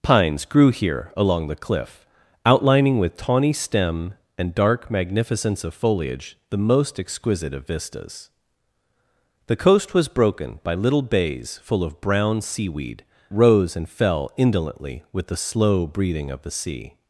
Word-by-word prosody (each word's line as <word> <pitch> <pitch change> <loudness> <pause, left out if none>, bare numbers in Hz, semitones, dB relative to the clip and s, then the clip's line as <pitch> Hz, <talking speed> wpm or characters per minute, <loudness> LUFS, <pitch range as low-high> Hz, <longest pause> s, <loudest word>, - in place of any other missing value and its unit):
Pines 80 - +4
grew 145 - +7
here 95 - -4
along 90 -6 +1
the 75 - -6
cliff, - - -6 0.4
outlining 135 +2 +5
with 85 -4 -1
tawny 130 +4 +2
stem 90 - -2 0.2
and 90 -1 -5
dark 110 +4 +2
magnificence 105 +1 -2
of 80 -1 -8
foliage 80 - -3
the 100 - -4
most 125 +5 +1
exquisite 95 - -4
of 70 -1 -11
vistas. - - -9 1.1
The 115 - 0
coast 195 - +4
was 175 -5 +3
broken 110 -8 -1
by 85 - -2
little 125 +11 +1
bays 80 - -2
full - - -2
of 80 0 -8
brown 105 +2 0
seaweed 80 - -7 0.3
rose 105 -6 +5
and 80 - -7
fell - - -1
indolently 100 - -1
with - - -6
the - - -5
slow 100 -6 +1
breathing 80 -3 -4
of 65 -2 -10
the - - -11
sea. - - -7
100 Hz, 145 wpm, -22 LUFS, 85-120 Hz, 1.1 s, grew